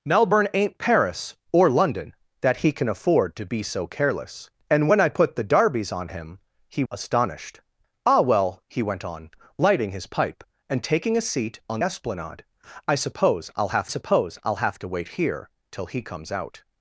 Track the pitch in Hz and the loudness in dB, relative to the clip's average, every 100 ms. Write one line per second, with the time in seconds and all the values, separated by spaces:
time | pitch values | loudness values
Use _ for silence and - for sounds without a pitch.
0 | 143 185 214 208 202 190 202 _ - 214 | 2 4 6 4 2 0 -2 _ 2 4
1 | 98 85 - - _ 170 180 131 180 92 | 2 -2 -12 -16 _ 4 6 4 2 0
2 | 80 _ _ _ 131 127 160 - 120 101 | -10 _ _ _ 0 2 0 0 -2 0
3 | - 156 92 - 95 113 101 98 87 - | 2 2 2 -6 -6 -6 -4 -6 -6 -2
4 | 143 90 65 - - _ _ 151 151 208 | -2 -2 -8 -18 -20 _ _ 2 4 4
5 | 165 - 160 - 107 160 220 123 101 92 | 4 4 2 2 2 4 4 0 -4 -6
6 | 87 85 80 95 _ _ _ - 131 - | -6 -10 -12 -16 _ _ _ -4 -4 -6
7 | - 120 117 73 - - _ _ _ _ | -2 0 0 -4 -16 -20 _ _ _ _
8 | - 269 131 107 95 92 _ - 104 92 | 2 4 4 2 2 -4 _ -4 -4 -4
9 | 92 80 82 - - - 180 180 104 95 | -8 -12 -16 -20 -20 0 2 2 -2 -6
10 | - - 127 - - _ _ 131 - 160 | -6 -2 -4 -4 -20 _ _ -4 0 -2
11 | 226 226 - 139 113 - - 113 180 - | 0 -2 -2 -4 -4 -8 -8 -4 -4 -4
12 | 120 90 82 78 _ _ - - - 143 | -8 -8 -10 -14 _ _ -20 -10 -4 -2
13 | 139 - 185 92 - - 101 110 - - | -4 0 0 0 -6 -4 -2 -2 -4 -10
14 | - 185 90 - 110 101 117 - 95 90 | 0 0 0 -6 -6 -2 -4 -4 -6 -6
15 | 85 - 151 73 - _ _ - 90 131 | -6 -4 -4 -4 -10 _ _ -10 -6 -8
16 | 110 82 80 98 78 - _ _ | -8 -12 -8 -8 -8 -14 _ _